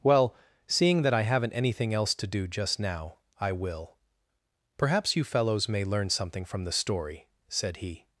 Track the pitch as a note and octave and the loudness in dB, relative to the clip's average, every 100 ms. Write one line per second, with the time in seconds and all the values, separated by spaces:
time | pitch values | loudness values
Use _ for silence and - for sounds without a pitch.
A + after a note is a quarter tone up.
0 | C3+ C#3 B2 - _ _ - - F3 F3 | 6 6 4 -2 _ _ -6 2 4 4
1 | C#3 A#2 G#2+ B2+ A#2 A#2+ B2 A2 A2+ G#2+ | 4 2 2 0 0 0 0 0 0 0
2 | G#2+ - G#2 G#2 F2+ G#2 G2 - G2+ E2+ | 0 -2 -2 -2 -2 -4 -4 -2 -2 -4
3 | D#2+ - _ _ G2+ F#2 F#2 D#2+ E2 _ | -8 -14 _ _ -4 -2 -4 -6 -10 _
4 | _ _ _ _ _ _ _ - C#3+ F#3+ | _ _ _ _ _ _ _ -2 0 2
5 | - E3 C#3+ B2+ A2+ G#2+ G#2+ G#2 G2 G#2 | 2 -2 0 2 2 2 0 0 0 0
6 | G2 - F#2 F#2+ F#2 G2 F2+ - - F#2+ | 0 -2 -4 -6 -6 -6 -4 -4 -2 -2
7 | D2+ D#2+ - _ _ - G2 E2+ F2+ D#2+ | -4 -10 -18 _ _ -4 -4 -6 -10 -10
8 | _ _ | _ _